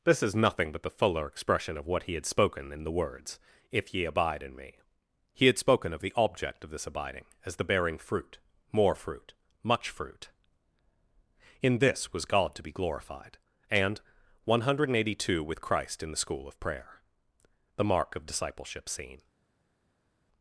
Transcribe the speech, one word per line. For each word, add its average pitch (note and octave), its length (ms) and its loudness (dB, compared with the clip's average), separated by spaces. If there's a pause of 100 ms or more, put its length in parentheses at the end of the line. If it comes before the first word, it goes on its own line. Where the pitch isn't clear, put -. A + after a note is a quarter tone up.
This E3 200 4
is G#2 100 0
nothing G2 380 2
but D#2 100 -8
the - 80 -6
fuller D#2+ 380 2
expression E2 500 -2
of D2 80 -10
what E2+ 180 -2
He F2 120 -4
had D#2 100 -6
spoken D#2 460 0
in D2+ 120 -10
the D#2 80 -4
words," D2 480 -4 (320)
If A2 220 -2
ye F2 120 0
abide D#2+ 360 0
in C2+ 140 -12
me." C2 220 -16 (540)
He - 140 2
had B2+ 140 6
spoken G#2+ 340 2
of D#2 80 -8
the G2 140 -4
object E2 480 0
of D#2 80 -14
this D#2 160 -10
abiding C#2+ 380 -8 (200)
as F#2 120 -8
the G2+ 60 -4
bearing F2 360 2
"fruit," - 400 -6 (320)
"more G#2 240 4
fruit," - 400 -12 (260)
much A#2 300 0
fruit:" - 380 -12 (1300)
in B2+ 160 4
this - 340 2
was E2+ 140 -4
God F#2 300 2
to - 80 -14
be D#2 80 -10
glorified, D2+ 640 -6 (320)
and G2+ 320 2 (420)
one A#2 180 4
hundred C#3 280 2
eighty A2 360 0
two E2+ 180 2
With D#2 180 -6
Christ D2 400 -2
in D#2+ 80 -6
the D#2 140 -4
School C#2 240 -6
of - 120 -18
Prayer. - 440 -8 (720)
the G#2 100 2
mark F2+ 300 2
of D2 100 -8
discipleship - 640 -8
seen. C2 320 -12 (1200)